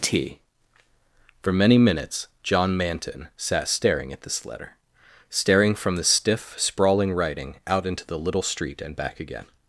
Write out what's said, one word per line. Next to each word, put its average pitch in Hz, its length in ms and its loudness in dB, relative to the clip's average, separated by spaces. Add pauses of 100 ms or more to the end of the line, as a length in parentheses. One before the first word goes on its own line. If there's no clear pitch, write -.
T." 67 380 -2 (1000)
For 95 120 0
many 104 240 6
minutes 98 500 2 (160)
John 95 320 2
Manton 85 600 -6
sat - 320 -2
staring 71 440 0
at - 100 -14
this - 240 -10
letter, - 320 -14 (520)
staring 104 460 4
from 92 200 -2
the 85 80 -4
stiff, - 540 0
sprawling 98 540 2
writing 76 460 -4 (100)
out 95 180 0
into 90 200 -6
the 82 120 -6
little 90 240 -2
street - 400 -6
and 76 140 -10
back - 240 -8
again. - 260 -12 (240)